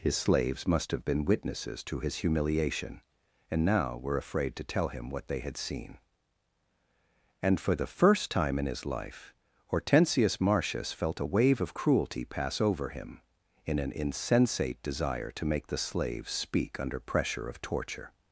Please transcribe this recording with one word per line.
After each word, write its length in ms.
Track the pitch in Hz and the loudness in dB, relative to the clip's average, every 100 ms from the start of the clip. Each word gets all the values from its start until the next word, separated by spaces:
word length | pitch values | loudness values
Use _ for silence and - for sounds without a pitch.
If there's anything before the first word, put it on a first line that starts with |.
His 160 | 73 - | 0 0
slaves 500 | - 76 64 65 - | 4 4 2 -2 2
must 220 | 82 - | 2 2
have 120 | 65 | -4
been 200 | 73 73 | 0 0
witnesses 580 | 76 107 67 - - 57 | 2 0 0 -6 -8 -8
to 160 | - 69 | -6 -4
his 180 | 73 - | -4 -2
humiliation, 840 | 87 80 76 78 78 - - - _ _ _ _ _ | 0 2 2 2 0 -2 -8 -12 _ _ _ _ _
and 120 | 82 | 0
now 360 | 85 107 65 60 | 2 2 0 -4
were 160 | 67 69 | -2 -2
afraid 380 | - 78 69 | -2 -2 -2
to 80 | - | -4
tell 240 | 73 - 85 | -4 -2 -2
him 240 | 65 60 | -4 -6
what 160 | 69 - | -8 -4
they 140 | 67 | -6
had 160 | 64 - | -4 -8
seen; 420 | - 65 50 - _ _ _ _ _ _ _ _ _ _ _ _ _ _ | -8 -8 -8 -16 _ _ _ _ _ _ _ _ _ _ _ _ _ _
and 200 | 95 92 | 2 2
for 160 | - | 2
the 100 | 87 | 0
first 460 | 67 - 185 208 - | -2 4 6 6 0
time 260 | - 73 69 | 0 0 0
in 80 | |
his 180 | 69 60 | -2 -4
life 520 | 71 58 50 - - _ _ _ _ | -6 -6 -8 -14 -20 _ _ _ _
Hortensius 760 | 87 - 143 175 - 104 - | -2 4 6 6 4 2 4
Martius 500 | 95 104 - 60 55 | 2 2 0 -6 -6
felt 280 | - 82 - | -2 -2 -2
a 60 | |
wave 360 | 76 95 131 131 | 0 4 4 4
of 160 | 90 | 0
cruelty 500 | - - 120 67 64 | 0 4 4 2 -4
pass 360 | 62 - 67 - | -6 -4 -4 0
over 300 | 107 80 67 | 0 2 -4
him, 320 | 64 50 60 _ _ _ _ - | -6 -10 -14 _ _ _ _ -2
in 140 | 73 | 0
an 120 | 67 | 0
insensate 880 | - 73 - - 120 123 - 67 62 | -2 -4 -4 2 6 6 4 -2 -2
desire 480 | 73 69 73 62 55 | -6 -2 -2 -2 -6
to 140 | - 78 | -4 0
make 200 | 76 - | 0 -2
the 120 | 76 | -6
slaves 520 | - 90 65 57 - | -2 -2 -2 -4 -6
speak 480 | - - - 60 - | -8 -2 -2 -2 -4
under 220 | 67 67 | -6 -6
pressure 480 | - - - - 57 | 0 0 0 -4 -8
of 120 | - | -8
torture. 520 | - 65 - - - _ _ | -6 -4 -4 -10 -12 _ _